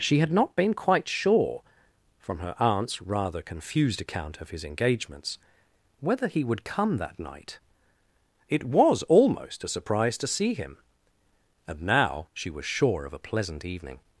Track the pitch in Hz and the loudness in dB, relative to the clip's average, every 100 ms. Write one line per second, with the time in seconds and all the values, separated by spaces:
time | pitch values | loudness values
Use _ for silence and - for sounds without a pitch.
0 | - 147 156 180 285 - 196 208 - 185 | 2 2 4 2 2 2 0 2 2 2
1 | - - 196 214 73 - _ _ _ _ | 0 -2 4 4 2 -4 _ _ _ _
2 | _ _ - 82 87 - 117 101 117 - | _ _ -10 -6 -8 2 2 2 -2 -6
3 | 90 101 95 80 - 82 - 156 143 98 | -4 -2 -2 -4 -8 -12 -4 0 0 0
4 | - 92 76 80 - 82 78 76 123 117 | -6 -6 -8 -10 -10 -10 -10 -2 0 0
5 | - 73 - - _ _ _ _ _ _ | -4 -10 -10 -10 _ _ _ _ _ _
6 | 147 254 226 160 123 113 - - 214 127 | -4 -2 -2 -2 0 -2 -4 -2 0 0
7 | 78 - 76 71 - - _ _ _ _ | -4 -8 -12 -12 -18 -20 _ _ _ _
8 | _ _ _ _ _ 151 123 151 311 - | _ _ _ _ _ -2 2 6 6 4
9 | - 170 262 - 67 - - - - 107 | 6 8 8 2 -6 -10 -6 -6 0 2
10 | 113 - - - 214 226 71 - _ _ | 2 0 -4 0 0 -2 -8 -12 _ _
11 | _ _ _ _ _ _ - 76 87 131 | _ _ _ _ _ _ -12 -6 2 2
12 | 104 71 87 - 90 73 - - 135 85 | 2 -2 -10 -10 -10 -8 -8 0 2 0
13 | 69 71 - 110 95 76 87 90 71 65 | -6 -10 -6 -4 -4 -8 -8 -8 -10 -16
14 | _ _ | _ _